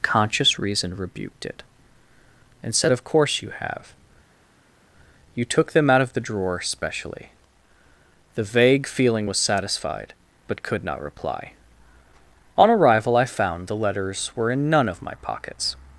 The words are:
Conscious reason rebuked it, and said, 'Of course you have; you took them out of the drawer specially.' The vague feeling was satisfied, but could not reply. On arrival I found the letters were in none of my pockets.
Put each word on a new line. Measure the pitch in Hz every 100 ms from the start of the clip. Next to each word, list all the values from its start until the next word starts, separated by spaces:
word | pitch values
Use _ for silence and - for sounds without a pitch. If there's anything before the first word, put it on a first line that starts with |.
Conscious | - 110 107 - 139 -
reason | 101 101 90 92
rebuked | 92 104 - _ -
it, | - - _ _ _ _ _ _ _ _ _
and | 117
said, | - 127
'Of | 123
course | - 160 147 -
you | - -
have; | - - - - _ _ _ _ _ _ _ _ _ _ - _ _
you | -
took | 120 - 160
them | 165 147
out | 131
of | 127
the | -
drawer | 113 104 92 90
specially.' | - - 78 - - - - _ _ _ _ _ _ _ _ _ _
The | -
vague | 104 120 123 139 135
feeling | - 123 113 104
was | 95
satisfied, | - 101 98 - 76 52 52 - _ _ -
but | -
could | - 107
not | - 67
reply. | 73 - 73 - - _ _ _ _ - _ _ _ _ _ -
On | 208
arrival | 226 147 110 123 120
I | 127
found | - 95 85 90
the | 107
letters | 107 98 95 95 - -
were | 113
in | 131 147
none | 156 113
of | 87
my | - -
pockets. | - 55 - - - - -